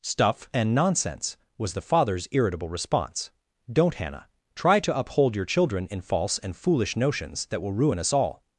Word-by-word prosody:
"Stuff - - +1
and 110 -1 +1
nonsense!" 175 +7 +1 0.2
was - - -4
the - - -5
father's 90 -3 +1
irritable 90 - 0
response. 85 0 -2 0.4
"Don't, 160 +6 +4
Hannah, 75 -6 -9 0.3
try 190 +5 +5
to 165 -7 -1
uphold 130 -2 +2
your 95 -2 -2
children 95 - +1
in 100 -2 -7
false 90 - -1
and 95 -3 -9
foolish 175 - +1
notions 135 +5 -1
that - - -4
will 100 -1 -5
ruin 130 - +2
us 85 - +1
all - - +1
110 Hz, 175 wpm, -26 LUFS, 90-150 Hz, 0.4 s, try